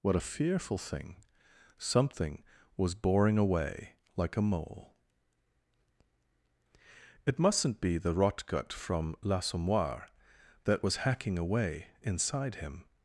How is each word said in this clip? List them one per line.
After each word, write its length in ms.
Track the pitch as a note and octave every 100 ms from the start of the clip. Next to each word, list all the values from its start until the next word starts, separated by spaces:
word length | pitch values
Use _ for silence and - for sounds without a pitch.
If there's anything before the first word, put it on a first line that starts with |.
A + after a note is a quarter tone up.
What 140 | G2+
a 40 | F2+
fearful 580 | - - D#3 F#3 - F#2+
thing, 460 | - C#2+ C2+ F2 - _ _ - - _
something 680 | - B2 C#3 - D#2+ - - - _ -
was 180 | F#2
boring 420 | F#2 F#2 G2 G#2 G#2+
away 580 | G2+ F2 D2 - - _ _
like 220 | - E2+ -
a 40 |
mole! 540 | G#2 F2+ D#2 - - _ _ _ _ _ _ _ _ _ _ _ _ _ _ _ _ _ _ _ - - - -
It 120 | - B2+
mustn't 440 | F3+ G#3 C#3+ G#2+
be 160 | F#2 E2+
the 160 | F2
rotgut 600 | E2+ G2 - - D#2+ -
from 420 | - - F2 D#2+ D#2
l'Assommoir 840 | G2 F#2 - F2 E2+ G#2 D2+ A#1 - _ - - - _
that 240 | - G#2
was 140 | G2 -
hacking 420 | C3+ B2 G#2+ F2+
away 500 | E2+ A2+ G2 D2+ - _
inside 540 | A#2 F2+ - C#3 C3+ -
him. 300 | D2 D#2 - _